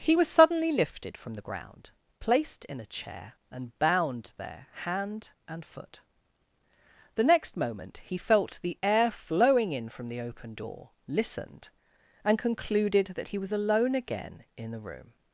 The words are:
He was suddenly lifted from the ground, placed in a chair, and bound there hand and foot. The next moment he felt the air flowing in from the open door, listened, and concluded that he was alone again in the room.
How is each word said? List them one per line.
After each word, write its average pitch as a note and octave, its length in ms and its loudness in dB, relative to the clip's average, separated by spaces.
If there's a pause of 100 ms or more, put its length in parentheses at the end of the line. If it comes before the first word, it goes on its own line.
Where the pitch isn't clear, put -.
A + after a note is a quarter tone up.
He D#4+ 120 6
was E4 160 6
suddenly E4 420 8
lifted D#3+ 460 -2
from A2+ 180 -10
the G#2+ 60 -10
ground, D#2+ 480 -12 (300)
placed C#4 460 2
in C3 140 -8
a A2 60 -10
chair, - 480 -12 (180)
and B2+ 280 -10
bound D#3 580 0
there E2 300 -12 (160)
hand G3+ 480 -6 (140)
and E3 200 -12
foot. - 340 -16 (1160)
The A3 80 2
next D#4+ 340 4
moment A2+ 480 -4
he F#3 100 -6
felt - 460 2
the F3+ 200 -4
air A3 300 2
flowing A3 600 2
in A2+ 160 -6
from A#2+ 180 -10
the A#2+ 140 -6
open A#2 320 -10
door, G2 380 -12 (140)
listened, - 640 -2 (560)
and G#3+ 140 4
concluded G#3 680 2
that - 200 -8
he G3+ 100 -6
was F#3+ 140 -2
alone G#3+ 420 2
again G#2+ 520 -6 (100)
in A2+ 160 -6
the A2+ 80 -8
room. D#2+ 320 -12 (220)